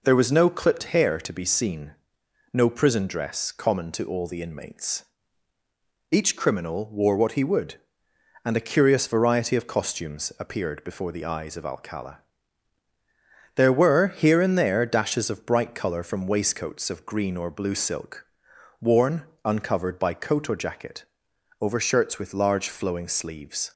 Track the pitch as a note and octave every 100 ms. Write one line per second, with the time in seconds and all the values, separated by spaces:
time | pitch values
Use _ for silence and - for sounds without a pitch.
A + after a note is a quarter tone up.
0 | - B2+ A#2+ D3+ F3 E3+ E3+ - - E3+
1 | A#2+ D#2+ - F2+ F2+ - A2+ D#2+ D2 -
2 | _ _ _ _ _ B2 A#2+ A#2+ D3 A2+
3 | F#2+ E2+ D2 - - - - F#2+ E2 -
4 | - F2+ F2 E2+ E2+ D2+ - - - -
5 | _ _ _ _ _ _ _ _ _ _
6 | _ F3 G#3 - D#3+ G2+ E2 F2 G#2+ G#2
7 | G#2 G2+ A2 D3 C3+ F#3 D#2+ - _ _
8 | _ _ _ - A#2 A2+ - D#3 C#3 C3
9 | - A2+ A#2+ A#2+ A2+ B2 - G#2+ - -
10 | D#2+ D2 - - - A2 E2+ D2+ - -
11 | F2+ E2+ D#2+ D#2+ D#2+ E2 D2 C2 - D2+
12 | B1+ C#2+ _ _ _ _ _ _ _ _
13 | _ _ _ _ _ - C3 C3 F3 C#3+
14 | F#3+ - D#3 E3 F#3+ F#3 A#2+ G2+ A#2+ A2+
15 | G#2+ - A2 G#2 - A#2+ A#2 - F#2+ E2+
16 | F2 G2 F#2+ G#2 G2+ - D#2+ - - F2+
17 | - G#2+ G2 F2+ F2 D#2+ G2+ G2+ - E2
18 | - - - _ _ - - _ A#2 A#2
19 | C3 E3 - _ G#2+ G#2+ - F#2+ F2+ F2
20 | F2+ E2+ - D3+ D3 G2 E2 - - -
21 | _ _ _ _ _ _ G#2 A2+ - B2+
22 | - - F#2+ F#2+ G2+ G2 - - F#2+ F2
23 | F2 - E2 D#2+ C#2+ - -